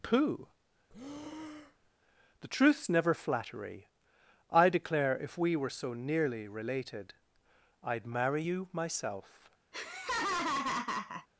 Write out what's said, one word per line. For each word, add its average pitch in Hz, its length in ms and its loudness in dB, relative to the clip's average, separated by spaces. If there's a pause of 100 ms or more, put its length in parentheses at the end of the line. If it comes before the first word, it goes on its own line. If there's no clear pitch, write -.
"Pooh! 240 440 2 (1900)
the - 80 -14
truth's - 400 4
never 165 260 4
flattery; 107 760 -4 (600)
I 170 180 8
declare 147 480 2
if 143 220 -8
we 170 180 2
were 135 140 0
so 127 220 -6
nearly 123 540 0
related, 110 680 -6 (680)
I'd 117 220 -2
marry 127 380 0
you 180 320 -4
myself." 131 760 -6 (1900)